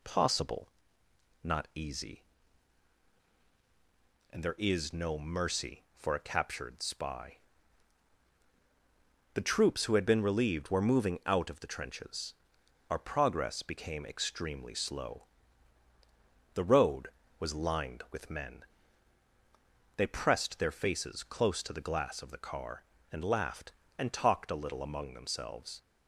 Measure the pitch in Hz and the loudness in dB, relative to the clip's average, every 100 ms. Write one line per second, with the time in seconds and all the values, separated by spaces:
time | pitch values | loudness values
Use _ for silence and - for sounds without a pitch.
0 | - - 151 - - - - _ _ _ | 2 4 6 4 -2 -6 -8 _ _ _
1 | _ _ _ _ 85 78 - - 78 69 | _ _ _ _ -2 -2 -2 -8 -6 -6
2 | - - _ _ _ _ _ _ _ _ | -10 -14 _ _ _ _ _ _ _ _
3 | _ _ _ _ _ _ _ _ _ _ | _ _ _ _ _ _ _ _ _ _
4 | _ _ _ 87 82 - 104 90 78 85 | _ _ _ -4 -2 2 2 2 0 -2
5 | 85 76 78 87 87 - 62 - _ _ | -2 -2 -2 0 0 0 -4 -12 _ _
6 | - 73 - - - - 60 62 - - | -2 -2 0 0 0 -6 -10 -6 -8 -4
7 | 69 64 64 - _ _ _ _ _ _ | -6 -6 -12 -18 _ _ _ _ _ _
8 | _ _ _ _ _ _ _ _ _ _ | _ _ _ _ _ _ _ _ _ _
9 | _ _ _ - - - 214 - - 107 | _ _ _ -2 0 6 6 6 4 4
10 | 98 113 101 101 120 80 - 95 104 131 | 6 6 6 4 2 0 2 2 6 4
11 | 104 87 - 95 82 76 - - 65 - | 2 0 2 2 0 -8 -10 -8 -8 -10
12 | - - - - _ _ _ _ _ 78 | -10 -10 -10 -14 _ _ _ _ _ -4
13 | - 143 143 85 60 - - 82 - 76 | 0 2 4 4 -2 -4 -8 -8 -6 -6
14 | 69 - - - 82 69 60 - - 69 | -8 -4 -4 -4 -6 -6 -8 -6 -4 -4
15 | 60 - - _ _ _ _ _ _ _ | -6 -10 -16 _ _ _ _ _ _ _
16 | _ _ _ _ _ - 90 135 107 67 | _ _ _ _ _ -4 6 8 8 2
17 | - _ _ _ 82 76 82 80 67 62 | -10 _ _ _ -4 0 0 0 -2 -8
18 | - 78 - 78 65 62 - _ _ _ | -10 -10 -6 -8 -8 -14 -20 _ _ _
19 | _ _ _ _ _ _ _ _ _ - | _ _ _ _ _ _ _ _ _ -2
20 | 98 - - - - - 82 - 104 87 | -2 2 2 4 0 -2 -2 0 -2 -2
21 | - - - - 113 90 - 85 76 80 | -6 -10 -12 2 2 2 -6 -8 -4 -2
22 | 67 - 67 67 - 71 62 - _ _ | -4 -8 -12 -14 -8 -8 -8 -12 _ _
23 | _ 80 90 110 71 - - _ _ - | _ -4 0 0 0 -6 -16 _ _ -6
24 | 123 - 120 95 - 78 73 67 71 73 | -4 4 4 4 -2 -4 -4 -4 -4 -4
25 | 69 64 62 - 58 57 - - _ _ | -6 -10 -8 -6 -6 -10 -12 -14 _ _